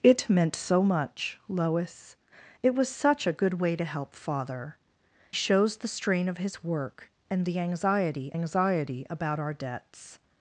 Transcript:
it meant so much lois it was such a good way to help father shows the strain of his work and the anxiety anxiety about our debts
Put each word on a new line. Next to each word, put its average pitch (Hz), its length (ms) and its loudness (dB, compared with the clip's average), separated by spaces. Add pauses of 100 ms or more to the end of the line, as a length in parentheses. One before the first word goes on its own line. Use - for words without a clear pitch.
it 247 240 8
meant 175 280 4
so - 260 2
much 185 640 0
lois 170 680 -2 (480)
it 254 100 4
was 254 160 2
such - 380 2
a 165 100 -2
good 185 240 0
way 170 140 2
to 165 100 -4
help 143 300 -8
father 135 640 -6 (520)
shows 208 460 2
the - 100 -10
strain 180 400 -2
of 175 120 -6
his 190 260 -8
work 156 480 -6 (180)
and 180 140 0
the 175 160 -2
anxiety 175 720 0
anxiety 165 760 -2
about 151 320 -4
our 147 140 -6
debts - 680 -12 (220)